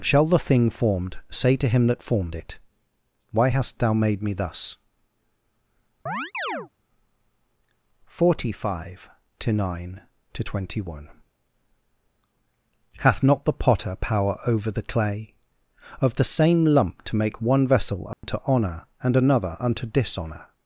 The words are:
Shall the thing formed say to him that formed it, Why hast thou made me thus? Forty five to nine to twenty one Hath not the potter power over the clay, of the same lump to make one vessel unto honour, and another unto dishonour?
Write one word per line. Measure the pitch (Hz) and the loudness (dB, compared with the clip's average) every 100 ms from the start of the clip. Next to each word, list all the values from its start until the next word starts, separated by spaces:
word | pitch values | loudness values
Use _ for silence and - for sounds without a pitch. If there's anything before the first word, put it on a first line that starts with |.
Shall | - 143 | 2 2
the | 160 170 | 4 2
thing | - 127 117 | 4 4 4
formed | - 113 95 90 - - | 2 0 0 -4 -8 -6
say | - 131 131 | 0 2 2
to | 127 | 2
him | 123 | 2
that | 120 120 | 2 0
formed | - 113 85 | -2 -2 -2
it, | 82 - - - _ _ _ _ _ _ | -8 -12 -18 -20 _ _ _ _ _ _
Why | 107 127 | 0 2
hast | 131 123 - | 2 -2 0
thou | 117 | 0
made | 110 110 101 | 2 2 0
me | 104 | -4
thus? | 95 92 - - - _ _ _ _ _ _ _ _ _ _ _ _ 719 906 - - 605 698 415 _ _ _ _ _ _ _ _ _ _ _ _ _ | -4 -6 -4 -6 -8 _ _ _ _ _ _ _ _ _ _ _ _ -10 -10 -10 -10 -8 -8 -12 _ _ _ _ _ _ _ _ _ _ _ _ _
Forty | - - 175 160 117 98 | -20 0 2 2 -4 -4
five | 107 87 85 90 - _ _ _ | -6 -6 -10 -16 -20 _ _ _
to | - | -2
nine | 107 95 85 87 92 _ _ _ | 0 -2 -4 -10 -14 _ _ _
to | - | -8
twenty | 107 101 92 107 87 | -6 -4 -6 -6 -8
one | 76 73 - _ _ _ _ _ _ _ _ _ _ _ _ _ _ _ _ _ - | -12 -16 -20 _ _ _ _ _ _ _ _ _ _ _ _ _ _ _ _ _ 2
Hath | 139 - | 2 4
not | 135 143 - | 4 4 0
the | |
potter | - - 107 95 92 | 0 2 2 0 -6
power | - 107 98 92 - | -2 0 0 -2 0
over | 113 110 | 0 -2
the | 101 | -6
clay, | - 120 104 104 110 _ _ _ _ _ - - | -4 -2 -2 -4 -12 _ _ _ _ _ -20 -2
of | 131 - | -2 2
the | |
same | - - 160 170 160 | 0 2 4 4 4
lump | 143 95 - | 4 2 -4
to | - 107 | -4 -2
make | 107 - | -2 -2
one | 113 135 131 | 0 2 4
vessel | 127 - 95 - | 2 2 -4 -8
unto | - - - - | -12 -6 -6 0
honour, | 131 98 82 - _ | 2 0 -4 -16 _
and | 127 127 | 2 4
another | 131 131 92 80 | 4 2 0 -4
unto | 120 117 113 | -4 -2 -2
dishonour? | 139 113 - 80 76 - _ | -2 0 -4 -8 -12 -20 _